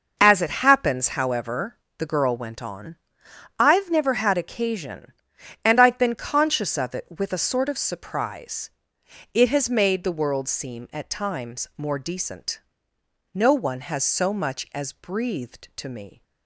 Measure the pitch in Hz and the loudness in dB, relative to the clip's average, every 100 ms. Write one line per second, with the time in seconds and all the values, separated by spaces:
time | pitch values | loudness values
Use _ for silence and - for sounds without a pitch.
0 | _ _ 208 196 160 - 262 277 156 127 | _ _ 6 6 0 0 4 6 4 0
1 | 127 - 131 120 117 123 208 _ _ _ | -2 -2 0 -2 -2 -4 -6 _ _ _
2 | 156 151 131 123 113 110 117 98 110 170 | -4 0 0 0 -6 -8 -10 -8 -12 -16
3 | _ _ - - - - 254 370 392 320 | _ _ -20 -20 -20 2 4 4 4 0
4 | 269 214 214 180 170 - 233 220 147 82 | 0 0 0 0 -4 -6 -4 -4 -8 -12
5 | - _ _ _ - - 220 233 247 247 | -16 _ _ _ -20 -2 4 8 8 6
6 | 240 233 - 285 311 - 190 - 127 123 | 0 0 0 2 2 0 -2 -2 -4 -6
7 | - 170 196 180 - 254 269 269 - 170 | -10 -6 -4 -2 -2 0 0 -2 -6 -8
8 | - 147 113 95 69 - - _ _ _ | -6 -4 -4 -8 -12 -12 -12 _ _ _
9 | _ - - 226 240 277 240 240 196 185 | _ -20 -4 4 4 4 2 2 2 2
10 | 185 160 147 139 135 - 131 117 120 151 | -2 -2 0 0 -4 -6 -8 -10 -10 -12
11 | - - 202 160 120 120 - - 147 143 | -10 -6 -4 -4 -8 -10 -12 -6 -4 -4
12 | 135 180 - 90 - - _ _ _ _ | -4 -6 -8 -8 -10 -10 _ _ _ _
13 | _ _ _ 185 233 285 156 127 131 147 | _ _ _ 2 4 4 0 -6 -6 -4
14 | - - 190 208 147 127 - 143 139 - | -2 0 -2 0 -4 -4 -8 -8 -8 -12
15 | - 196 247 175 120 - - - 135 117 | -8 -4 -4 -4 -8 -12 -18 -12 -10 -10
16 | 101 - _ _ | -12 -18 _ _